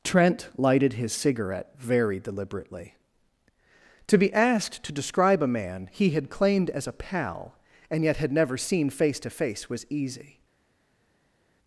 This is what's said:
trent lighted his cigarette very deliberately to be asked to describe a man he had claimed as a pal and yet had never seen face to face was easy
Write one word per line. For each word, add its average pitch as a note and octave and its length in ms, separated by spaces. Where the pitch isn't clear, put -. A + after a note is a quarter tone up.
trent F3 540
lighted C3 360
his A2+ 200
cigarette A2+ 640
very A#2 420
deliberately G2 720
to G#3 100
be F#3+ 160
asked A3+ 500
to - 80
describe F3+ 500
a C3+ 60
man F#2 440
he G3 180
had C#3+ 200
claimed G3 400
as C#3 180
a A#2+ 40
pal - 640
and D#3+ 140
yet D#3 120
had C#3+ 160
never C#3 260
seen D3+ 320
face D3+ 300
to A#2+ 100
face - 400
was A#2+ 200
easy C3+ 500